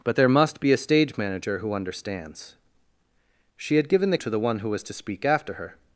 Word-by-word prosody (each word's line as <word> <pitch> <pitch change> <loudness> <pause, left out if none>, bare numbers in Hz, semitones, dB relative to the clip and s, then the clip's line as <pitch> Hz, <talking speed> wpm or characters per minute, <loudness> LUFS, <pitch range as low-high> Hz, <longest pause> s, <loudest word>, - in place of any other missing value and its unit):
But 120 - -2
there 130 -2 +6
must 155 +2 +4
be 140 -1 +3
a 135 - +6
stage 155 0 +2
manager 100 -1 -4
who 110 -1 -5
understands. 95 -4 -9 1.0
She 150 - -2
had 150 -1 +2
given 195 0 +3
the 170 - +2
to 115 - -7
the 110 - -1
one 115 -2 -1
who 115 - -6
was 105 -2 -4
to - - -11
speak - - -10
after - - +1
her. - - -13
120 Hz, 220 wpm, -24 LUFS, 105-150 Hz, 1.0 s, there